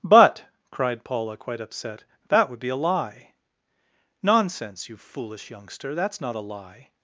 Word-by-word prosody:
"But," -, -, +9 dB, 0.3 s
cried 125 Hz, -3 st, -2 dB
Paula, 110 Hz, -4 st, -5 dB
quite 120 Hz, -1 st, -8 dB
upset, 110 Hz, -, -9 dB, 0.3 s
"that -, -, +6 dB
would 120 Hz, -2 st, -12 dB
be 125 Hz, -, -4 dB
a 130 Hz, -, -2 dB
lie!" 170 Hz, +7 st, -2 dB, 0.9 s
"Nonsense, 185 Hz, -, +1 dB
you 115 Hz, -, -14 dB
foolish 110 Hz, 0 st, -11 dB
youngster, 105 Hz, +8 st, -10 dB
that's 200 Hz, +5 st, -3 dB
not 120 Hz, -4 st, -5 dB
a -, -, -4 dB
lie. 105 Hz, +4 st, -13 dB
120 Hz, 155 wpm, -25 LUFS, 110-145 Hz, 0.9 s, But